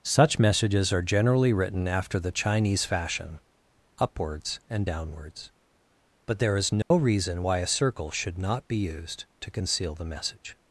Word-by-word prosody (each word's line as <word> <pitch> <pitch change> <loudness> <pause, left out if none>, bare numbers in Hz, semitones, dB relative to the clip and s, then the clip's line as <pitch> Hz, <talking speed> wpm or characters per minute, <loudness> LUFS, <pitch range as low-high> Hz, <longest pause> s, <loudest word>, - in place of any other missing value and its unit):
Such 145 0 +5
messages 100 -3 +4
are 90 -3 +1
generally 120 +7 +4
written 95 -2 -1
after 95 +2 -2
the 90 0 -4
Chinese 100 0 +1
fashion 80 -3 -4 0.6
upwards 75 0 -3
and 105 -3 -3
downwards 80 -3 -9 0.7
but 115 - -3
there 105 -3 +2
is 100 -1 +2
no 110 +11 +3
reason 100 - +1
why 90 0 +1
a 90 - -3
circle 115 - 0
should 90 +2 -4
not 105 +7 -3
be 115 - -3
used 80 -5 -6
to - - -9
conceal 90 -3 -2
the 85 +1 -10
message. 80 -2 -7
95 Hz, 155 wpm, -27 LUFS, 85-105 Hz, 0.7 s, Such